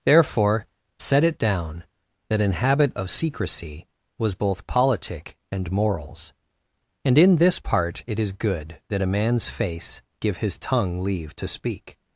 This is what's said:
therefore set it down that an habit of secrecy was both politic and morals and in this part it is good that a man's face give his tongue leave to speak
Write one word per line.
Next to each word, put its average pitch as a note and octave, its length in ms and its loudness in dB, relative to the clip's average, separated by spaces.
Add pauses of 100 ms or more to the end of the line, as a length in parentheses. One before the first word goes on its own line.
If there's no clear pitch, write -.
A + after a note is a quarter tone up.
therefore A2 600 4 (320)
set C#3+ 240 2
it E3 140 0
down E2+ 460 -2 (460)
that G#2+ 120 0
an G2+ 120 2
habit C3+ 420 2
of F#2+ 160 -4
secrecy E2+ 800 -4 (300)
was G#2+ 180 -2
both G2 320 -2
politic B2 680 -2 (160)
and F#2 200 -4
morals F#2+ 640 -2 (720)
and B2+ 120 4
in F3+ 200 8
this F3 220 4
part F2 480 -2
it A2 120 -4
is G#2 140 0
good E2 560 -4
that G2 140 0
a F#2+ 40 0
man's A2 420 0
face - 520 -6 (200)
give G#2 180 -2
his G2+ 200 -2
tongue F#2 420 -2
leave F2+ 360 -4
to F#2+ 100 -6
speak - 500 -8 (180)